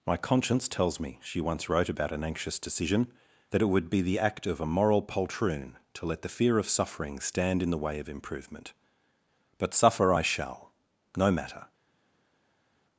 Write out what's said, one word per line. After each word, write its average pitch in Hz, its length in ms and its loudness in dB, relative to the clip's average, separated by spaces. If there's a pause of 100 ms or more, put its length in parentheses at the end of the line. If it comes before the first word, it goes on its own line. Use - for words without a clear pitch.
"My 87 120 2
conscience - 500 2
tells 87 320 0
me," 69 220 -8
she - 180 -6
once 80 300 -2
wrote 85 200 4
about 76 220 -2
an 78 120 -4
anxious 80 360 -6
decision, 101 520 0 (380)
"that 101 120 2
it 107 80 4
would 92 200 2
be 101 120 2
the 92 180 0
act 104 260 0
of 85 140 -2
a 80 60 -2
moral 101 360 4
poltroon 85 760 -4 (180)
to - 120 -10
let 82 160 -4
the - 60 -8
fear 117 300 2
of 98 120 0
suffering 73 500 -2
stand 92 420 0
in 87 80 0
the 78 140 0
way 76 160 -4
of 71 80 -10
improvement. 73 640 -12 (880)
But 92 160 -2
suffer 101 400 6
I 85 100 4
shall. - 520 -6 (420)
No 95 160 4
matter!" 73 360 -4 (1300)